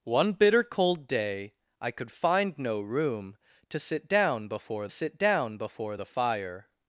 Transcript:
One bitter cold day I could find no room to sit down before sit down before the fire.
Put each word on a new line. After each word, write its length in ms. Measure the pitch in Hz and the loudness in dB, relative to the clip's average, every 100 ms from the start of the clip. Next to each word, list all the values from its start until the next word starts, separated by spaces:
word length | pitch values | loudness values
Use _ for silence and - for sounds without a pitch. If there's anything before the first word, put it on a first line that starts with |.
One 300 | - 120 196 | 2 2 2
bitter 300 | 190 208 226 | 6 6 6
cold 440 | 233 - 180 175 135 | 2 2 2 2 -2
day 460 | 123 104 98 101 _ _ _ | 0 0 -4 -8 _ _ _
I 120 | 120 | -8
could 200 | - 120 | -6 -10
find 460 | - 170 185 202 143 | -2 2 2 0 -2
no 240 | 127 107 | -2 -2
room 540 | 101 127 156 110 98 104 _ _ _ | -2 -2 0 -2 -8 -16 _ _ _
to 80 | 151 | -4
sit 300 | - 156 - | -2 -4 0
down 400 | 202 185 117 107 | 2 2 0 -4
before 400 | 107 - 107 104 | -8 -6 -6 -4
sit 300 | - 160 - | -4 -6 0
down 400 | 208 190 120 107 | 2 2 0 -6
before 400 | 107 - 107 101 | -10 -6 -8 -6
the 100 | 98 | -6
fire. 640 | - 120 107 92 90 _ _ | -2 0 0 -4 -10 _ _